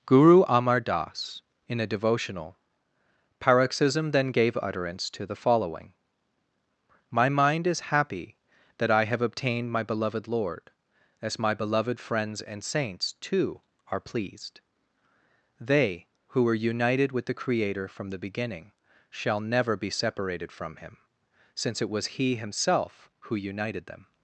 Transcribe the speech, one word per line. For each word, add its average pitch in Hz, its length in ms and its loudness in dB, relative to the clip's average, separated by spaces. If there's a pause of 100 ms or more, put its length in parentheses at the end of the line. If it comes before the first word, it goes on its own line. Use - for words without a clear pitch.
Guru 160 400 10
Amar 123 320 4
Das - 600 -4 (260)
in 120 120 -4
a 113 80 0
devotional 101 680 -2 (840)
paroxysm 135 720 2
then 135 200 2
gave 117 260 2
utterance 92 540 -6
to - 160 -8
the 101 80 -6
following: 101 580 0 (1160)
My 120 180 4
mind 143 380 2
is 170 140 -2
happy 139 560 -2 (400)
that 113 140 0
I 110 140 4
have 113 160 -2
obtained 120 520 -2
my 113 100 0
beloved 110 460 -4
Lord; 104 420 -4 (500)
as 110 180 -8
my 110 140 0
beloved 110 460 -2
friends 107 420 -4
and 104 220 -12
saints 117 580 -6
too 160 400 -2 (280)
are 95 120 -4
pleased. - 600 -10 (1000)
They 117 480 2 (220)
who 127 160 2
were 113 100 2
united 120 560 0
with 123 160 -4
the 123 80 -4
Creator 101 540 -2
from 101 220 -10
the 95 80 -8
beginning 101 520 -8 (400)
shall 107 300 -2
never 113 340 2
be 95 160 -4
separated 90 640 -4
from 80 240 -10
Him, 82 220 -18 (560)
since - 260 -4
it 110 100 -2
was 104 160 -2
He 127 300 -2
Himself 117 760 -2 (100)
who - 140 -6
united 101 540 -6
them. 87 200 -18 (160)